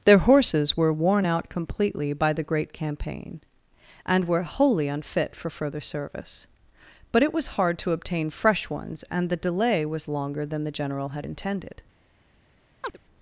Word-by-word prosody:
Their 205 -1 +10
horses 200 - +6
were 160 -1 +3
worn 185 +5 +3
out 165 0 -1
completely 160 -3 -2
by 155 +1 +2
the 160 0 -3
great 155 0 -2
campaign 150 -2 -8 0.6
and 185 0 +2
were 170 0 +1
wholly 230 - +2
unfit 150 +3 -3
for 165 - -7
further 150 -1 -6
service. 145 0 -5 0.6
But 230 +3 +5
it 305 +2 +2
was 320 -9 -2
hard 175 -3 +2
to 180 - -2
obtain 165 -1 -2
fresh 215 +2 +2
ones 155 +1 -7
and 175 0 -1
the 175 - -1
delay 180 +1 +1
was 155 0 -4
longer 145 0 -4
than 150 0 -5
the 150 - -4
general 140 -1 -4
had 145 +1 -8
intended. 195 -2 -7
160 Hz, 160 wpm, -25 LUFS, 150-185 Hz, 0.6 s, Their